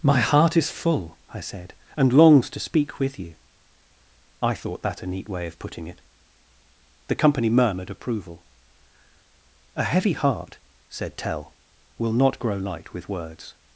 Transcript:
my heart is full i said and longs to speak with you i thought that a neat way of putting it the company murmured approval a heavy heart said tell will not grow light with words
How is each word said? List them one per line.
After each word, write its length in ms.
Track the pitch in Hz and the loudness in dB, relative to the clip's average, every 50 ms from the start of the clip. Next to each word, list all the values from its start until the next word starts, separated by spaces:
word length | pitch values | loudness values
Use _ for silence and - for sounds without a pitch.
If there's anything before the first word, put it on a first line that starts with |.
| - | 4
my 160 | 143 143 127 | 4 2 2
heart 380 | 110 - - 147 160 165 - | 2 4 4 4 4 4 4
is 140 | 170 147 - | 2 0 0
full 480 | - - - 170 165 110 87 80 - _ _ _ | -8 -2 -2 0 0 0 -4 -8 -14 _ _ _
i 100 | - 104 | -12 -12
said 340 | - - - 92 87 - - _ - _ - | -10 -10 -12 -12 -14 -14 -18 _ -20 _ -2
and 160 | - 135 127 | 2 2 4
longs 380 | 120 143 165 160 151 135 - - | 8 8 10 10 10 8 6 2
to 80 | - 143 | -8 -10
speak 400 | - - - 156 147 139 - - | -10 -2 0 0 0 0 -4 -4
with 200 | 139 135 139 - | -4 -4 -4 -8
you 160 | 87 85 80 _ _ _ _ _ _ _ _ _ _ _ _ _ _ _ _ _ _ _ _ _ | -12 -12 -12 _ _ _ _ _ _ _ _ _ _ _ _ _ _ _ _ _ _ _ _ _
i 140 | 120 117 117 | -4 -4 -2
thought 260 | - - 101 90 - | -4 -6 -8 -8 -4
that 220 | - 104 95 - - | -6 -6 -6 -4 -6
a 40 | |
neat 220 | 92 92 95 90 - | -6 -6 -6 -6 -6
way 160 | 92 90 87 | -6 -6 -6
of 140 | 85 - _ | -6 -8 _
putting 260 | - - - - 82 | -12 -12 -10 -10 -12
it 160 | 85 87 - _ _ _ _ _ _ _ _ _ _ _ _ _ _ _ _ _ _ _ _ _ | -12 -12 -16 _ _ _ _ _ _ _ _ _ _ _ _ _ _ _ _ _ _ _ _ _
the 80 | - 147 | -6 -2
company 340 | - - 147 143 131 117 110 | 2 2 2 4 4 0 2
murmured 420 | 113 123 123 110 92 90 92 98 | 4 4 2 2 0 -4 -8 -10
approval 520 | 95 _ - 127 117 107 87 87 85 82 _ _ _ _ _ _ _ _ _ _ _ _ _ _ _ _ _ _ _ _ _ _ _ _ _ _ _ | -12 _ -6 -6 -6 -6 -6 -12 -16 -18 _ _ _ _ _ _ _ _ _ _ _ _ _ _ _ _ _ _ _ _ _ _ _ _ _ _ _
a 80 | - 113 | -4 -4
heavy 300 | 104 127 185 185 208 143 | 0 0 0 2 0 -2
heart 440 | - - 143 117 85 87 - - - _ _ _ _ _ _ | 2 0 0 0 -2 -8 -14 -16 -20 _ _ _ _ _ _
said 280 | - - 98 85 - | -10 -8 -8 -8 -8
tell 360 | - - 107 82 76 76 - _ _ _ _ _ _ _ _ _ - | -8 -6 -6 -6 -6 -8 -12 _ _ _ _ _ _ _ _ _ -4
will 140 | 117 113 110 | -4 0 2
not 260 | 123 135 135 - - | 2 2 2 2 0
grow 180 | - 113 101 | -4 -2 -2
light 360 | 98 95 98 85 78 85 - - | -2 -4 -6 -6 -8 -10 -10 -12
with 160 | 90 - - | -10 -8 -6
words 440 | 98 90 82 80 80 - - - - _ _ _ _ | -6 -6 -6 -10 -12 -16 -18 -20 -20 _ _ _ _